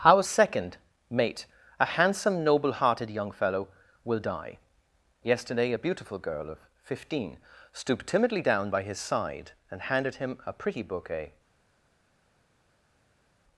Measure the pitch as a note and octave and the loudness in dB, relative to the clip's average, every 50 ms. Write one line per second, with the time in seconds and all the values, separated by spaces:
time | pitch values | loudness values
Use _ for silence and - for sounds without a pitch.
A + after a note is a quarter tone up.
0 | - D#3+ F3+ G3 F#3 - - - G#3+ - - A2+ F2+ F2+ - - _ _ _ _ | 10 10 8 8 6 2 4 4 4 4 2 -6 -6 -6 -12 -16 _ _ _ _
1 | _ _ A#2+ B2 A#2+ G#2 - - - _ _ _ - - - _ C3+ - - - | _ _ 0 0 0 0 -2 -10 -16 _ _ _ -20 -20 0 _ 0 2 4 4
2 | E3+ F#3+ G3 - - G#3+ F#3+ E3+ D#3 D3+ D3 D3 C#3+ C#3+ A#2 - C#3 B2 A2+ - | 4 4 4 2 0 0 0 2 4 4 4 4 2 0 0 2 2 2 2 0
3 | A#2+ A2 G#2 G#2+ G#2 G2+ - - G#2+ F#2+ F#2+ F#2+ G2 - _ _ _ _ _ _ | -4 -6 -6 -6 -6 -6 -4 -2 -2 0 0 -2 -4 -6 _ _ _ _ _ _
4 | _ A#2 A2+ A2 G#2 A2 F2+ D#2+ - A1 - - _ _ _ _ _ _ _ _ | _ -4 -4 -4 -2 -6 -6 -6 -10 -14 -16 -18 _ _ _ _ _ _ _ _
5 | _ _ _ _ _ A#2 A#2+ A#2 - - C3 A#2 A#2+ B2 A#2+ A2 - E3 F#3 - | _ _ _ _ _ 0 0 0 0 -4 -2 0 0 0 -2 -2 -2 -4 -4 -4
6 | A2 - G#2 F#2 - E2 D#2+ D2+ D2+ D2+ D#2 - - _ _ _ _ - C3+ - | -6 -10 -10 -8 -6 -6 -6 -6 -8 -8 -12 -14 -16 _ _ _ _ -8 -8 -8
7 | - _ E3 C#3+ G#2+ D#2+ C2 - _ - - - - _ _ - - - B2+ - | -6 _ -4 -4 -4 -6 -10 -16 _ -20 -20 -20 -20 _ _ -10 -2 -2 -2 -2
8 | - - - G3 A#3 A#3+ F3+ F3+ D3+ C3+ A2+ G2 G2+ G#2 F#2+ G2 F#2+ G2+ G2+ - | -2 -2 2 2 2 2 0 0 2 2 2 2 0 0 -2 -2 -2 -4 -8 -8
9 | - - D3 A#2 G2 D#2 C#2+ C#2+ E2+ - - _ _ _ F#2+ F#2+ - - C3+ C3+ | -4 -4 -2 -2 -2 -4 -8 -10 -14 -16 -20 _ _ _ -12 -10 -4 -2 -2 0
10 | C3+ C3 - - C#3 B2+ B2 - - G2 F#2+ - - G#3 G3+ - G#2 D#2+ F#2+ F2 | 0 -2 -6 -6 -8 -8 -8 -8 -10 -12 -12 -6 -8 -8 -6 -6 -8 -6 -8 -8
11 | - - E2+ D#2+ D2+ D2 - _ _ _ _ _ _ _ _ _ _ _ _ _ | -6 -6 -8 -8 -8 -10 -16 _ _ _ _ _ _ _ _ _ _ _ _ _
12 | _ _ _ _ _ _ _ _ _ _ _ _ _ _ _ _ _ _ _ _ | _ _ _ _ _ _ _ _ _ _ _ _ _ _ _ _ _ _ _ _
13 | _ _ _ _ _ _ _ _ _ _ _ | _ _ _ _ _ _ _ _ _ _ _